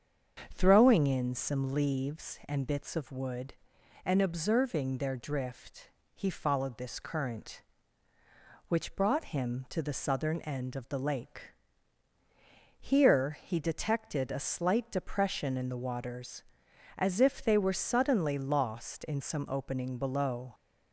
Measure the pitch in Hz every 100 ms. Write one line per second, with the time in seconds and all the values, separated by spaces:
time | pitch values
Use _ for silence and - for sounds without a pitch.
0 | _ _ _ - - - 185 196 254 202
1 | 139 131 123 123 - 139 135 139 143 131
2 | 135 156 - - - 143 131 143 - 160
3 | 139 131 131 123 135 - _ _ _ -
4 | - 185 190 165 165 233 262 160 131 127
5 | 135 131 - 143 127 - - - - _
6 | _ _ 196 - 151 139 135 120 127 -
7 | - 160 135 113 - - _ _ _ _
8 | _ _ _ - - - _ 170 - -
9 | 196 285 - 143 123 123 131 - 143 135
10 | - 135 156 160 - 135 127 131 131 139
11 | 139 139 - - - _ _ _ _ _
12 | _ _ _ _ - - _ _ - 277
13 | 269 139 135 151 - 165 165 - - 220
14 | - 143 131 139 - - 175 220 - 190
15 | - - 196 - 139 127 127 123 127 123
16 | 123 123 123 - - _ _ - - -
17 | 190 180 269 - - 214 190 185 - 240
18 | 262 233 156 143 135 147 120 113 - -
19 | - 143 - 151 139 135 - 131 127 127
20 | 135 135 143 123 127 - _ _ _